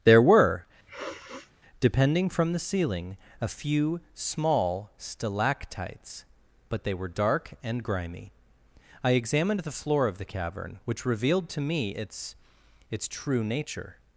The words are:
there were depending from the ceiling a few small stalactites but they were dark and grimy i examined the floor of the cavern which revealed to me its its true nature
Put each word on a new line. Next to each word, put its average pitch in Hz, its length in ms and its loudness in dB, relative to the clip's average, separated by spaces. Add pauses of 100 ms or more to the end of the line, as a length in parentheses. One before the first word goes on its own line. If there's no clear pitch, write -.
there 113 180 10
were 120 440 6 (1120)
depending 147 500 4
from 170 240 0
the 175 60 -2
ceiling 95 580 -2 (240)
a 120 60 -2
few 151 540 0 (140)
small 107 800 -2
stalactites - 1300 -6 (440)
but 110 140 -6
they 101 100 -4
were 92 160 -6
dark 107 440 -2 (100)
and 117 220 -6
grimy 92 480 -6 (720)
i 127 80 2
examined 156 480 0
the 156 140 -8
floor 143 360 0
of 92 100 -4
the 98 80 -8
cavern 90 600 -8
which 117 180 -4
revealed 131 460 0
to - 100 -6
me 143 320 -2
its - 460 -10 (560)
its - 160 -6
true 127 360 -2
nature 110 540 -6 (180)